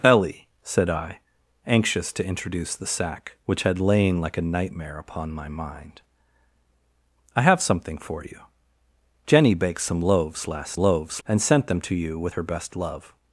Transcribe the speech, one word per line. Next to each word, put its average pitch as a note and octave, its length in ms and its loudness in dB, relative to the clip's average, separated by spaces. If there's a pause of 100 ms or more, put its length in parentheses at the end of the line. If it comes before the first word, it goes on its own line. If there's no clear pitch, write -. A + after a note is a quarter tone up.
"Ellie," A2 440 4 (160)
said - 260 0
I, E2 300 -6 (460)
anxious A2 480 0
to F#2 120 -4
introduce F2 500 -6
the - 120 -10
sack, - 580 -8
which - 180 0
had F#2 160 0
lain F#2+ 400 4
like D#2+ 180 -4
a F2 40 -2
nightmare E2+ 560 -4
upon D#2 340 -10
my D2+ 160 -10
mind, D2+ 540 -12 (1300)
"I A#2+ 80 2
have F3 180 4
something E2+ 360 -2
for D#2 260 -12
you; - 160 -16 (880)
Jenny D3 260 8
baked F2 280 0
some F2 200 -2
loaves E2+ 460 2
last D#2 320 -8
loaves, E2+ 500 0
and G#2+ 160 2
sent D3 260 4
them F2+ 140 0
to - 120 -4
you E2 260 -4
with E2+ 140 -4
her F2 100 -4
best E2 320 -8
love." D#2 380 -8 (200)